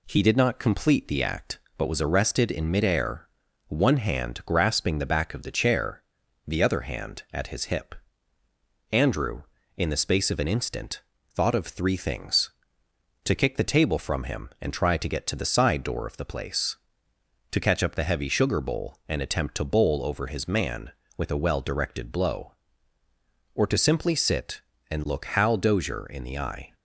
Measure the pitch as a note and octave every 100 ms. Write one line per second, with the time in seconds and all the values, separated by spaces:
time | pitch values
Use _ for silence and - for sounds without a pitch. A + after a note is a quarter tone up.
0 | - G#2 G2 A2+ B2+ - A2+ G2 D#3 C#3+
1 | - C#2 A1 G1+ - - _ - D2+ D#2
2 | D2+ F#2 G#2+ - A#2 - D#2+ F#2+ G#2 D#2+
3 | A1+ - _ _ _ _ _ D#2 G#2 C#3+
4 | G2+ C2 A#1+ A#1+ - E2 G2 - F2+ D2+
5 | C#2 D#2+ D#2+ - C3 - A#2+ F#2 G#1+ -
6 | _ _ _ _ - D#2+ G2+ D2+ C2 A#1
7 | G#1 G#1 - D2 - C2+ - F2 - -
8 | _ _ _ _ _ _ _ _ _ A2+
9 | C#3 D#2+ B1 A#1 - _ _ - E2 D2
10 | - F#2+ - D2+ D2+ A2+ - A1+ A1 -
11 | _ _ _ - F2+ A2+ E2 - F#2 F#2
12 | - A1 G1+ - - _ _ _ _ _
13 | _ _ - F#2 C3+ - - D3+ D3 D#2
14 | - C#2 C2 - - - C#2+ - F2+ E2
15 | E2+ - - C2+ - - B2+ D2 B1+ A#1
16 | A1+ - - A#2+ G2 - - - _ _
17 | _ _ _ _ _ G2 G#2+ F#2 F2 -
18 | D#2 D#2+ C#2 - C3+ F2+ B1+ A1+ G1+ -
19 | - D2+ C2+ - D2 - D2 G#2+ F#2+ D2
20 | C2+ C#2+ C#2 C#2+ - G#2+ D2+ A1+ A1+ _
21 | _ - E2 D2 E2 D2 C2+ C#2+ C#2 -
22 | A#1 D#2+ F2 G1+ - _ _ _ _ _
23 | _ _ _ _ _ - G#2 A2 - D#3+
24 | E3+ D#3+ - C2 - - _ _ _ D#2
25 | D2 C#2 - - G#2+ A2 A2+ G2+ C#2 G#1+
26 | G1+ C#2 B1 C#2 B1+ G1+ - _